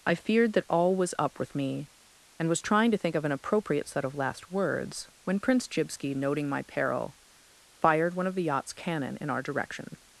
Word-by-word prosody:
I 170 - +4
feared 220 +5 +3
that 185 - +3
all 175 +3 +4
was 185 -2 +1
up 145 -2 0
with - - -6
me, 140 0 -3 0.5
and 165 0 +1
was 170 - +2
trying 215 +2 +5
to 210 - +4
think 175 -3 -2
of 160 - +1
an 150 - 0
appropriate 150 +1 0
set 140 - -3
of 135 +1 -4
last 135 +3 -4
words, 190 0 -2 0.2
when 185 +2 +1
Prince 255 +2 +3
Jibski, 145 -3 -3
noting 140 +2 -1
my 140 - -2
peril, - - -2 0.6
fired 165 +2 +5
one 185 0 -2
of 190 - -3
the 185 - 0
yacht's 140 -4 -1
cannon 160 -8 -4
in - - -5
our - - 0
direction. - - -6
165 Hz, 205 wpm, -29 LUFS, 145-185 Hz, 0.6 s, trying